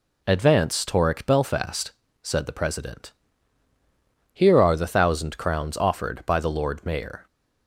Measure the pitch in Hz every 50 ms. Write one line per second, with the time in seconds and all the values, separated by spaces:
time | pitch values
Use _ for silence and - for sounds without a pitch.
0 | _ _ _ _ _ - 95 95 107 147 156 107 82 80 - - - - - 92
1 | 85 82 82 - - - 135 139 131 - - - - - - - - - _ _
2 | _ _ _ _ _ - - - 73 - - - 87 78 - - 76 64 58 -
3 | - - _ _ _ _ _ _ _ _ _ _ _ _ _ _ _ _ _ _
4 | _ _ _ _ _ _ _ - 180 196 185 135 98 87 82 80 85 - - 101
5 | 90 85 80 76 80 78 - - - 87 80 78 76 90 - - 98 95 - -
6 | - - - - - - 85 82 80 80 76 76 76 71 73 78 - 87 80 71
7 | 55 - - - - _ _ _ _ _ _ _ _